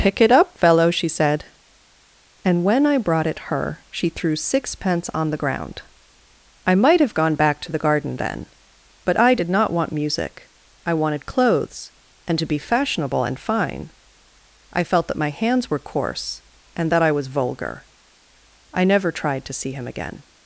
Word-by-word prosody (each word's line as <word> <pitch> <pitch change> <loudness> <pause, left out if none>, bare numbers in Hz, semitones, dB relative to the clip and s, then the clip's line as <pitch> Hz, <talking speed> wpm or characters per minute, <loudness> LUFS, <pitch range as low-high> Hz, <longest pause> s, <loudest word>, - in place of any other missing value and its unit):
"'Pick 195 -1 +2
it 225 0 +7
up, 350 +8 +6
fellow,' 165 -1 +6
she 170 0 0
said; 150 -2 +1 1.0
and 175 -2 +2
when 245 +10 +4
I 290 -1 +3
brought 165 -9 +1
it 160 - -6
her 145 +2 -4
she 170 - -1
threw 165 -1 -2
sixpence 185 - -1
on 160 0 -1
the 155 - -3
ground. - - -5 0.8
I 185 - +4
might 275 - +6
have 285 -8 +2
gone 160 0 +2
back 150 -1 +2
to 165 - -9
the 155 -1 -4
garden 150 - +1
then; - - -6 0.6
but 180 - +1
I 245 +2 +7
did 175 - -2
not 200 +4 +2
want 165 -2 -2
music; 150 -1 -4 0.4
I 170 - +1
wanted 155 -2 -2
clothes, 255 -1 0 0.4
and 165 -2 0
to 160 - -2
be 150 - -1
fashionable 165 - -1
and 125 +2 -4
fine. 225 +1 -3 0.8
I 175 - +1
felt 170 0 +1
that - - -4
my 150 - 0
hands 235 - -1
were 150 - 0
coarse, - - -5 0.3
and 165 -1 -2
that 170 -1 +4
I 160 - +5
was 145 -2 -2
vulgar. 130 -1 -5 0.9
I 185 - +2
never 195 -3 +3
tried 140 -5 -4
to 135 - -10
see 135 0 -3
him 130 -3 -9
again. - - -10
165 Hz, 180 wpm, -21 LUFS, 150-195 Hz, 1.0 s, it